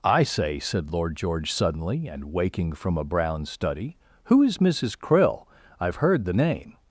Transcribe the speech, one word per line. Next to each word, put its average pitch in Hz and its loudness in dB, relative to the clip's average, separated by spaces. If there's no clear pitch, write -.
"I 139 4
say," 76 -2
said 78 -4
Lord 85 -2
George 82 -4
suddenly, 90 -2
and 71 -10
waking 87 0
from 85 -2
a 78 -2
brown 80 -2
study, 87 -6
"who 269 6
is 262 2
Missus 156 2
Krill? 156 2
I've 90 -2
heard 156 0
the 87 -2
name." 117 -2